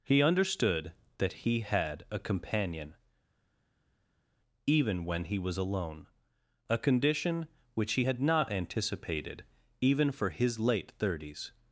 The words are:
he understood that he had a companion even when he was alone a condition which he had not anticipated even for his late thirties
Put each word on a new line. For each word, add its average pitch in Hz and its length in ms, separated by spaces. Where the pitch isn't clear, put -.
he 139 180
understood 131 720
that 92 140
he 117 280
had 82 480
a 104 100
companion 90 760
even 113 380
when 85 200
he 98 140
was 90 180
alone 90 500
a 117 100
condition 151 680
which 107 180
he 127 120
had 123 180
not 156 320
anticipated 87 920
even 139 320
for 101 180
his 117 280
late 110 400
thirties 78 540